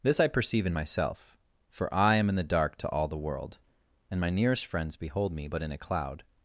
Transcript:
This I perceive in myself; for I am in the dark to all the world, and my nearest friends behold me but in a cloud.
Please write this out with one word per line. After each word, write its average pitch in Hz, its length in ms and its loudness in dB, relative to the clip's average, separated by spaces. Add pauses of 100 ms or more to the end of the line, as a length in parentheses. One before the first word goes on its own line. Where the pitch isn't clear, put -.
This 143 160 4
I 160 80 6
perceive 113 380 2
in 90 80 2
myself; 78 680 -2 (320)
for - 240 -4
I 104 220 6
am 107 140 4
in 98 80 2
the 90 80 0
dark 78 320 2
to - 120 -6
all 76 200 0
the 78 80 -6
world, 76 420 -6 (500)
and 92 120 -2
my 87 100 0
nearest 117 340 0
friends 80 300 -4
behold 90 380 -4
me 73 160 -6
but 78 160 -4
in 78 100 -4
a 71 60 -8
cloud. 73 480 -6 (180)